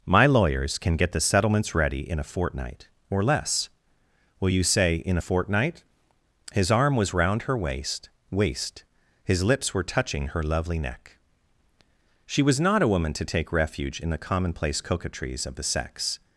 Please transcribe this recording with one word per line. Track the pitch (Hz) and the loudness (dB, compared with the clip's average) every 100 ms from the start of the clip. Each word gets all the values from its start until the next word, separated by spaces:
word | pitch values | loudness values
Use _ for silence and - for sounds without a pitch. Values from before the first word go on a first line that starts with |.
My | - 92 | 4 6
lawyers | 139 131 85 65 69 - | 6 6 4 2 -2 -2
can | - 82 | 0 2
get | 87 | 2
the | 82 | 0
settlements | - 101 107 107 104 | 2 2 4 0 0
ready | 85 73 67 - | 0 0 -2 -6
in | 78 | -6
a | |
fortnight, | 71 92 87 71 62 65 - _ _ | -4 -4 -4 -4 -10 -12 -20 _ _
or | 98 | -2
less. | 107 147 - - - _ _ _ _ _ _ _ | 0 0 -2 -4 -4 _ _ _ _ _ _ _
Will | 95 | 2
you | 92 | 2
say | 90 - 90 82 | 2 2 2 2
in | 92 87 | 0 -2
a | |
fortnight?" | - 92 90 101 147 - _ _ _ _ _ _ - | 0 -2 0 -2 -2 -6 _ _ _ _ _ _ -6
His | - 92 | -2 2
arm | 113 143 131 | 2 4 2
was | 98 | 2
round | 90 87 110 | 2 2 0
her | - 127 | -2 -2
waist | 78 65 73 - - _ _ | -2 -4 -6 -10 -12 _ _
waist; | 95 98 62 - - _ _ _ _ | 0 0 -2 -10 -12 _ _ _ _
his | - 92 | -2 2
lips | 95 139 - | 4 2 0
were | 98 | -4
touching | 87 - 123 73 69 | -2 -2 -2 -4 -4
her | 85 | -4
lovely | 76 80 82 82 | -2 -2 -2 -4
neck. | 67 58 - _ _ _ _ _ _ _ _ _ _ _ - | -4 -10 -20 _ _ _ _ _ _ _ _ _ _ _ -4
She | - | 2
was | 143 135 | 2 2
not | 180 208 | 2 2
a | 135 | 4
woman | 92 78 | 4 0
to | 76 82 | -4 -2
take | 85 76 | -2 0
refuge | 82 78 - 69 - | 0 0 -2 -6 -4
in | 82 | -4
the | 78 | -4
commonplace | - 92 92 82 76 71 | -2 -2 -2 -2 -4 -4
coquetries | - 87 - - 65 64 71 | -4 -4 -4 -8 -8 -6 -8
of | 64 | -8
the | |
sex. | 71 - 60 - - - _ | -6 -6 -6 -8 -8 -8 _